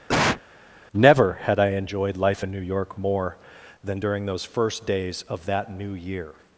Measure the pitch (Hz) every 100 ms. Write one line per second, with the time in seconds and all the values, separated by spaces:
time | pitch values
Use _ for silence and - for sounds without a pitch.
0 | - - - - - - - - - 101
1 | 131 139 98 87 - 101 101 98 95 101
2 | 98 92 95 98 95 98 90 95 95 -
3 | 98 98 92 - - - - - 101 98
4 | 104 101 101 92 - - 110 - - 95
5 | 92 85 - 113 - 98 98 95 101 95
6 | 90 95 80 - _